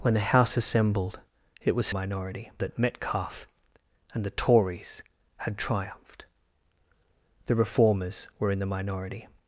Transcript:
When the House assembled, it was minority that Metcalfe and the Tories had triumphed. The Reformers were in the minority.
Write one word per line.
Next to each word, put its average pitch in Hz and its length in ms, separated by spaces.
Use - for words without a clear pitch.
When 117 140
the 107 160
House 127 260
assembled, 107 600
it 98 120
was 117 160
minority 95 720
that - 180
Metcalfe - 640
and 110 100
the 101 80
Tories 95 720
had 107 180
triumphed. - 680
The 123 80
Reformers 104 720
were 101 120
in 95 80
the 98 60
minority. 95 640